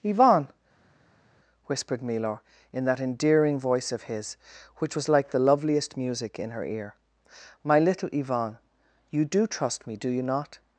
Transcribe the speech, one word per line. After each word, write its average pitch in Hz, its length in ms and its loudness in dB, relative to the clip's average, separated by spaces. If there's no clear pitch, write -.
"Yvonne," 208 440 4
whispered 131 360 -4
milor 113 380 -2
in 131 140 -2
that 131 160 0
endearing 147 580 2
voice 127 320 0
of 117 120 -8
his, 107 340 -10
which - 180 -4
was 147 140 -4
like 147 240 4
the 127 80 2
loveliest 147 560 2
music 123 420 -6
in 110 140 -8
her 110 120 -8
ear, 104 300 -8
"my 151 160 6
little 180 320 0
Yvonne, 123 440 -2
you 151 140 0
do 202 240 2
trust - 400 -6
me, 110 80 -10
do 127 140 -4
you 123 120 -2
not?" 131 380 -6